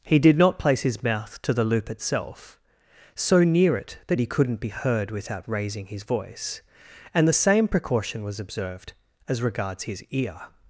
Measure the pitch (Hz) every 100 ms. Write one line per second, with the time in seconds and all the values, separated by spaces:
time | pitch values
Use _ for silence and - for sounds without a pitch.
0 | - 156 156 151 180 - 151 131 135 107
1 | 123 107 107 - - 120 110 113 107 113
2 | - 127 - - - _ _ _ _ _
3 | _ - - 185 175 165 185 113 - -
4 | - 123 120 - 127 110 110 - 131 113
5 | 101 107 - 98 101 107 104 104 95 104
6 | - 117 95 - - - _ _ - -
7 | - 175 160 160 196 208 220 135 - 120
8 | - 113 104 101 101 - 92 92 - -
9 | _ _ - 123 120 104 95 95 - 95
10 | - 135 117 80 - _